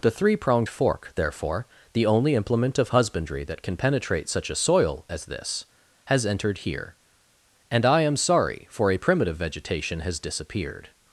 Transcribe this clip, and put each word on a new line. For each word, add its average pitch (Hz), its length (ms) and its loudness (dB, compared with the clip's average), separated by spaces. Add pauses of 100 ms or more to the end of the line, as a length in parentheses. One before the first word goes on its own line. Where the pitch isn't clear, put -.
The 117 100 4
three 208 240 2
pronged 120 340 2
fork, - 480 -2
therefore, 82 520 -2 (260)
the 113 120 2
only 117 300 4
implement 120 440 0
of 123 100 0
husbandry 82 560 0
that 80 180 -8
can 90 140 -4
penetrate 123 520 -2
such - 200 -4
a 76 60 -6
soil 123 540 0
as 82 160 -8
this, - 400 -8 (400)
has 135 200 2
entered 101 340 -2
here; - 360 -8 (760)
and 117 160 2
I 147 160 6
am 147 160 2
sorry, 113 540 0
for 101 200 2
a 95 60 2
primitive 107 400 2
vegetation 82 640 -4
has 82 180 -4
disappeared. - 680 -8 (240)